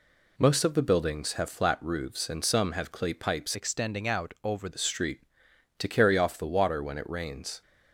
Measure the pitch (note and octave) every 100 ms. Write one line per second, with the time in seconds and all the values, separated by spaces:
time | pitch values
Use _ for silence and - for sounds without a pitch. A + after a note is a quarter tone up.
0 | _ _ _ _ C3+ C#3+ E3 D#3 C#3+ F2+
1 | D#2+ D2+ D2 - E2+ - F2+ - D#2+ E2
2 | C2 - - D#2+ - A#2 F#2+ E2 D#2+ -
3 | F2+ E2+ - E2 - G#2 - - A2+ G2+
4 | A2+ G#2 E2+ - G#2+ G#2 F#2+ - - -
5 | D#2+ C#2+ _ _ _ _ _ _ G2 -
6 | G#2+ F#2+ F2 - D#2 F#2 F#2+ D#2 C#2+ C#2+
7 | - E2+ E2 - - - _ _ _